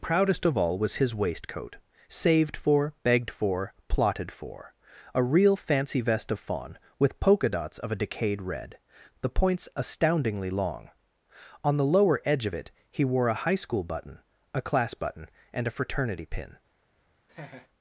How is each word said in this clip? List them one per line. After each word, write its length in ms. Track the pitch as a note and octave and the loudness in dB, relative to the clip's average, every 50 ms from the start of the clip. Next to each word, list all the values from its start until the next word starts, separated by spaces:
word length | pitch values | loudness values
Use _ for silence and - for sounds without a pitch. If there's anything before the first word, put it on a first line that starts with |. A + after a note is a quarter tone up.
Proudest 440 | - - E3 F3+ G3 F#3+ F#3 - - | -2 0 0 2 2 2 0 2 0
of 120 | E3+ C#3 | 0 2
all 220 | A2 F2 E2 F2+ F#2+ | 2 2 0 2 0
was 160 | G#2+ G#2 - | 0 0 2
his 180 | - C3+ A#2+ A2 | 2 0 0 2
waistcoat, 640 | G#2 G2+ F2+ D#2+ - - - - D2+ B1 A#1+ - - _ _ _ _ _ _ | 0 -2 -2 -2 -4 -10 -10 -10 -10 -10 -10 -14 -18 _ _ _ _ _ _
saved 480 | - - - F3 D#3+ D#3+ D#3+ D3+ - | -6 0 2 4 4 4 4 2 -2
for, 380 | - - D3+ D3 C#3+ C#3+ D3+ - _ _ | -2 2 4 4 4 2 0 -6 _ _
begged 260 | A#2+ A#2+ B2 A#2+ - | 2 2 2 2 -4
for, 440 | - - G#2+ G2+ F#2 F2+ F#2+ F#2+ _ _ _ _ | -6 -2 -2 0 0 -2 -4 -6 _ _ _ _
plotted 420 | - - A#2+ G#2 G2 - F2+ E2+ | 2 4 4 2 2 -2 -8 -10
for; 420 | - - - C2 G1+ G1+ G1+ - _ _ _ - - - - - _ | -10 -12 -12 -12 -12 -14 -16 -20 _ _ _ -20 -20 -20 -20 -4 _
a 80 | C3 | 0
real 360 | B2+ B2 C#3 F3+ G3+ G3 G3 F#3+ | 0 4 4 6 6 6 4 2
Fancy 420 | - - D3+ C3+ C3+ - - C3 | 0 0 0 0 0 0 -2 0
Vest 320 | A2+ A#2+ A2 A2 - - | 2 2 0 0 0 -4
of 80 | A2 - | -6 -6
fawn 380 | - - F2+ C#2 B1 C#2 - - _ _ _ _ | -4 -6 -6 -6 -6 -10 -16 -18 _ _ _ _
with 220 | C#3 C3+ - _ | 2 2 2 _
polka 300 | - G3 G3+ G3+ - A2+ | 4 4 4 4 4 0
dots 280 | F#2+ E2+ D#2+ D#2 - - | 0 -2 -4 -6 -8 -8
of 120 | - A2 | -6 -6
a 80 | A2 F#2+ | -2 -2
decayed 400 | G#2 - - - A#2 G#2 G2+ G2+ | -4 -4 -2 -2 -2 -2 -2 -2
red, 380 | F#2+ F#2 E2 B1+ A1 - - - _ _ _ - - - _ _ | -4 -6 -6 -6 -8 -12 -16 -20 _ _ _ -20 -20 -20 _ _
the 80 | - - | -6 0
points 400 | _ - F#3+ F#3 F3+ F3+ - - _ | _ 4 4 4 2 -2 -4 -8 _
astoundingly 760 | - C3 - - - E3 D#3 E3+ E3 C3 A2+ G#2 G2+ F#2+ F#2 | -6 -6 -6 0 0 2 2 2 2 0 0 -2 -2 -4 -2
long. 380 | F#2 G2 F#2+ F2 C#2+ A1+ A1 - _ _ _ _ _ _ _ _ _ - - - - - - | -2 -2 -2 -2 -4 -8 -12 -18 _ _ _ _ _ _ _ _ _ -20 -20 -20 -20 -4 -2
On 100 | D3 C#3+ | 0 2
the 80 | D3 C#3 | 2 2
lower 380 | C#3 E3 G3 G#3 F#3 C#3+ - - | 4 4 4 6 4 4 2 2
edge 220 | C3+ D3+ C#3 A2+ | 0 0 0 0
of 100 | G2+ F2+ | -4 -4
it 160 | D#2+ - - _ _ _ _ | -4 -8 -12 _ _ _ _
he 120 | - - C#3+ | -2 0 0
wore 240 | C3 B2+ B2+ B2 | 2 2 2 2
a 140 | A#2 A2 - | 2 0 0
high 140 | - E3 F#3+ | 0 -2 -2
school 260 | F#3 - - B2 G#2 | -2 -2 -2 -2 -4
button, 380 | F2 E2+ E2 D#2+ - - - - _ _ _ _ _ _ - | -2 -4 -6 -8 -8 -12 -18 -18 _ _ _ _ _ _ -6
a 80 | C3+ | -6
class 320 | - - - C3 A#2+ A2 - | -4 0 0 0 0 -2 -4
button, 360 | _ - D2+ - D#2+ D#2 - _ _ _ _ | _ -6 -6 -6 -8 -18 -18 _ _ _ _
and 140 | - B2 A#2+ | -8 -6 -6
a 60 | A#2 | -4
fraternity 540 | - - B2+ - - - C3 A#2 F#2+ E2 D#2+ | -4 -4 -4 -2 -2 -2 -2 -2 -4 -6 -6
pin. 320 | _ - - C#2+ - - - _ _ _ _ _ _ _ _ _ _ _ _ _ _ _ - D3 C#3 C3+ B2 - _ _ _ | _ -6 -6 -6 -10 -16 -20 _ _ _ _ _ _ _ _ _ _ _ _ _ _ _ -18 -16 -16 -16 -20 -20 _ _ _